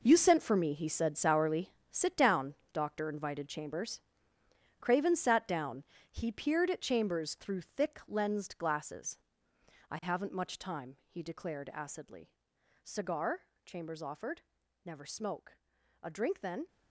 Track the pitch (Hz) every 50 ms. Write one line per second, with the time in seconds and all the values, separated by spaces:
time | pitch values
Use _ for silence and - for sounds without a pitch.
0 | - 220 311 349 - 370 339 311 - - 220 190 170 151 143 147 165 156 - -
1 | 165 156 151 - - 160 156 156 156 156 156 165 190 - _ _ _ _ - -
2 | - 370 - - 277 226 185 147 135 139 143 _ _ _ _ 160 151 147 _ -
3 | 156 156 151 151 151 147 143 143 143 139 - 156 151 147 139 165 226 233 - -
4 | _ _ _ _ _ _ _ _ _ _ _ _ _ _ _ _ - - 240 285
5 | 285 359 349 - - 247 226 226 - - 180 160 151 135 117 135 - _ _ -
6 | - _ _ - 233 226 208 - - 294 302 330 359 349 370 - - - 247 233
7 | 220 196 175 165 160 151 - _ - - 196 185 165 _ _ - 285 302 _ -
8 | - - 202 208 208 208 208 208 190 - - _ 165 160 151 151 - - - -
9 | - - - _ _ _ _ _ _ _ _ _ _ _ _ - - _ - 165
10 | - 180 175 180 202 190 - 185 180 - - - - 175 175 147 127 127 135 _
11 | _ _ _ 175 160 165 160 - - 175 151 143 143 - - 151 147 139 - -
12 | 147 - 101 85 80 _ _ _ _ _ _ _ _ _ _ _ _ - - 214
13 | 185 185 170 147 160 214 320 381 _ _ _ _ _ - - 175 165 156 160 156
14 | 165 139 147 - - 262 339 - _ _ _ _ _ _ _ _ _ 175 160 139
15 | 143 - - - 214 202 165 - _ - - _ _ _ _ _ _ _ _ _
16 | - 165 156 185 214 311 392 - - 185 175 226 339 _ _ _ _ _